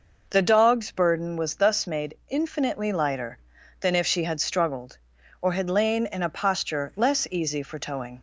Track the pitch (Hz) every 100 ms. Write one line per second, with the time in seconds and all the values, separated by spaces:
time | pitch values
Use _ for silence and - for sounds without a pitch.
0 | _ _ _ 196 185 220 226 247 214 -
1 | 175 165 170 170 156 - 202 208 - 156
2 | 151 - _ 285 320 - 262 - 208 185
3 | 147 135 117 117 - _ - _ 185 175
4 | 160 180 165 156 - 185 165 131 127 -
5 | _ _ - - 185 180 180 190 220 226
6 | 226 185 175 - 196 190 - 151 143 -
7 | 254 285 - 180 156 147 139 151 - 139
8 | 123 123